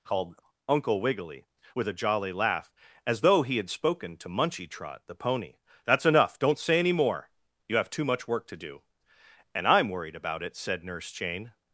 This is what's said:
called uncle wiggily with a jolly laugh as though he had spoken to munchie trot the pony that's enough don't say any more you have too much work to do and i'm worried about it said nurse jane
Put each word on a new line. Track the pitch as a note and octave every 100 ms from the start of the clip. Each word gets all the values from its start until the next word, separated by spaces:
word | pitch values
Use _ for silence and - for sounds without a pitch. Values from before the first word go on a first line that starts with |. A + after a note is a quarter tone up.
called | - G2 F2 E2+ _ _ -
uncle | D3 C3 G#2
wiggily | A#2+ G#2 E2 C2+ _ _ - B2+
with | A2+
a |
jolly | F2 A2 G#2+ F#2+
laugh | F2+ A2 E2+ - _ - - -
as | A2+
though | D#3 G3
he | C3 A#2+
had | F#2
spoken | - D#3 F3 F2 E2
to | F2+
munchie | F#2+ E3 - F2
trot | - D#2+ C2+ -
the | -
pony | A#2+ B2+ D2+ _ _ _ -
that's | C3 E3
enough | D3+ A#2 -
don't | C3+ D3+
say | - E3
any | F3+
more | F3 C3 D#2 - _ _ _ -
you | A2
have | G2
too | -
much | C#3+ B2+ -
work | A#2 -
to | F2
do | D#2+ C#2+ _ _ _ _ - - _
and | - F#2
i'm | F#3+ A#2+
worried | F2+ D#2+ D2+
about | E2 D#2+
it | F2 -
said | - F2+
nurse | F2+ F2 -
jane | - F#2 F2+ A#2 _ _